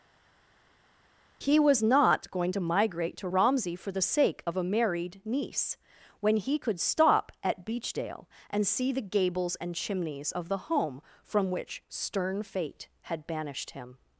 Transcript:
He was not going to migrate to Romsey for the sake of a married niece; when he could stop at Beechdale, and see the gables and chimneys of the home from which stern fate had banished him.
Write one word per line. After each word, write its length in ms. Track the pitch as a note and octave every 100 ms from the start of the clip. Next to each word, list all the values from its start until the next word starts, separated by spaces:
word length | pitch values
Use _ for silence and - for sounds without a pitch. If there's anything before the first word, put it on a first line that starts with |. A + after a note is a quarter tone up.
| _ _ _ _ _ _ _ _ _ _ _ _ _ _
He 160 | - D4+
was 240 | D4 B3+
not 480 | A3 C4+ A3 D#3 -
going 220 | F#3 F3
to 80 | F#3+
migrate 560 | E3+ F3 A3 E3+ E3+ -
to 120 | F#3
Romsey 520 | F#3 A3+ C4+ F#3 F3
for 160 | -
the 80 | F#3
sake 420 | F3+ - B3+ - -
of 120 | F3
a 60 |
married 580 | F3+ G#3+ A3+ E3+ F3 F#3
niece; 540 | G#3+ C4 G#3+ - - - _ - - _
when 160 | G#3 A3
he 240 | G#3+ D4
could 220 | - F3+
stop 520 | - - D#4 D#3+ - _
at 200 | F#3+ -
Beechdale, 600 | F#3+ A#3 - D3 A2 - - - -
and 160 | G#3 G3+
see 260 | - B3+
the 140 | B3+ G3+
gables 480 | G#3 F3+ F3+ F3+
and 220 | - F3 E3+
chimneys 560 | - F#3+ E3 C#3 D3+
of 180 | F3+ E3+
the 240 | F#3+ -
home 300 | D#4+ D#3 C3+ _ -
from 300 | _ G#3 F#3+
which 320 | F3+ - - _
stern 520 | - - G3 F#3 G3
fate 460 | G#3+ F#3+ D#3 - - _
had 260 | - D#3+ D#3
banished 440 | D#3 D3+ C3+ -
him. 260 | C#3 B2 C3 _